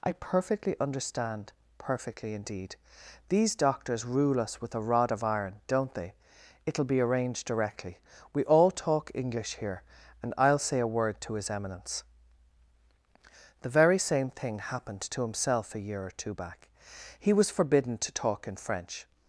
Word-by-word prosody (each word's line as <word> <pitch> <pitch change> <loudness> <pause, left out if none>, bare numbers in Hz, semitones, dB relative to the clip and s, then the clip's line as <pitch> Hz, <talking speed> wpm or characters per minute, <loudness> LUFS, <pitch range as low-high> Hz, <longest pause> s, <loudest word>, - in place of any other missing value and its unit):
"I 180 - 0
perfectly 185 +3 -1
understand 120 -6 -3 0.2
perfectly 110 -1 -5
indeed. 100 -3 -9 0.5
These 210 +3 +4
doctors 135 -6 +1
rule 135 +1 +2
us 115 -3 -4
with 120 - -9
a 115 - -3
rod 120 +2 +3
of 110 0 -2
iron, 105 -2 -2
don't 130 0 +1
they? 90 +4 -8 0.5
It'll 155 -3 0
be 130 -1 +2
arranged 125 0 0
directly. 105 -6 -3 0.4
We 145 - +1
all 160 +4 +9
talk 155 -4 -1
English 120 -4 -4
here; 100 -4 -7 0.4
and - - -5
I'll 140 +2 +7
say 140 -2 0
a 120 - +2
word 110 -2 -1
to 110 - -7
His 105 0 -4
Eminence. 100 -2 -6 1.6
The 130 - -6
very 160 +7 +8
same 135 -7 +1
thing 115 -5 -7
happened 110 -4 -8
to 130 - -4
himself 115 -1 0
a - - -5
year 100 -2 -7
or 90 - -11
two 105 - -7
back. 90 -2 -12 0.5
He 210 - +4
was 210 -1 +6
forbidden 140 - +3
to - - -2
talk 105 -3 -2
in 100 - -7
French. 90 -4 -6
120 Hz, 160 wpm, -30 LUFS, 105-140 Hz, 1.6 s, all